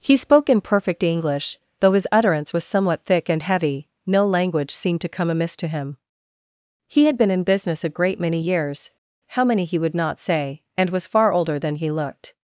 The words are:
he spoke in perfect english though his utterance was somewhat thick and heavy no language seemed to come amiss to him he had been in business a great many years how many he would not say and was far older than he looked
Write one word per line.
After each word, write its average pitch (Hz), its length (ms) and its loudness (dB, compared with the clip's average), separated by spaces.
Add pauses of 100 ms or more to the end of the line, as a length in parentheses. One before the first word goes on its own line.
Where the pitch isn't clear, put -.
he 269 140 4
spoke 294 320 4
in 220 120 4
perfect 196 420 -2
english 165 560 -2 (200)
though 190 140 6
his 196 180 0
utterance 185 440 2
was 170 120 -2
somewhat 190 400 0
thick 175 240 0
and 160 120 0
heavy 156 520 -2 (160)
no 196 200 2
language 175 460 0
seemed 175 300 -2
to 175 80 -6
come 170 200 -2
amiss 165 280 -2
to 165 100 -6
him 143 300 -6 (920)
he 294 160 4
had 294 140 2
been 214 120 4
in 185 140 0
business 185 400 -2
a 165 60 -2
great 180 280 -2
many 165 220 -2
years 160 540 -4 (380)
how 254 140 -2
many 226 220 2
he 165 140 -2
would 165 160 -2
not 165 240 -2
say 147 420 -4 (160)
and 185 140 0
was 185 160 -4
far 220 260 2
older 156 260 0
than 151 180 -4
he 156 120 -4
looked 151 460 -8 (160)